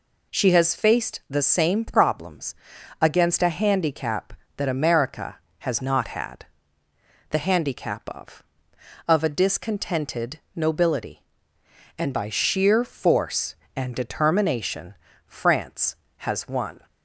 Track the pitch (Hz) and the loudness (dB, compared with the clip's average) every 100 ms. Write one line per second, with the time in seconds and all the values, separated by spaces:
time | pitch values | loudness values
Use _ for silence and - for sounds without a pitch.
0 | _ _ _ - 190 175 165 - 214 233 | _ _ _ 2 4 6 4 2 2 2
1 | - - _ 143 139 - 165 202 226 226 | 0 -12 _ -2 0 0 2 0 2 4
2 | 151 - 85 78 - - - - - - | 4 0 -10 -12 -14 -16 -20 -20 -20 -2
3 | 160 175 175 - 175 160 208 196 156 - | 2 4 2 2 0 2 0 2 -2 -4
4 | 123 107 _ - _ - 139 131 156 165 | -4 -4 _ -20 _ -4 -2 0 2 4
5 | 131 - - - _ _ - 113 131 135 | 2 -4 -10 -12 _ _ -4 -4 0 -2
6 | 117 - 55 - - _ _ _ _ _ | -2 -8 -8 -12 -20 _ _ _ _ _
7 | _ _ _ 156 170 185 143 123 117 107 | _ _ _ -2 0 0 0 -4 -6 -8
8 | - - - - _ _ _ _ - - | -8 -12 -14 -20 _ _ _ _ -20 -10
9 | - 160 156 147 190 - - 208 - 170 | 2 2 2 2 0 0 -4 -6 -2 -4
10 | 147 120 120 - _ - 160 156 170 143 | -2 -6 -6 -10 _ -2 -2 2 2 0
11 | 85 76 _ _ _ _ _ - - - | -4 -16 _ _ _ _ _ -20 -20 -4
12 | 160 127 107 - - 190 196 220 247 - | -2 -2 -4 -2 -2 2 4 2 0 0
13 | 180 127 87 - - - _ - 127 123 | 4 4 2 -6 -8 -12 _ -6 -4 -4
14 | 123 - 156 185 190 123 - 78 85 - | -6 2 2 4 2 0 -4 -8 -12 -18
15 | _ _ _ - 175 139 85 - - - | _ _ _ 0 2 2 0 -6 -8 -8
16 | _ _ - 104 - 127 98 92 _ _ | _ _ -4 -4 -4 -4 -4 -10 _ _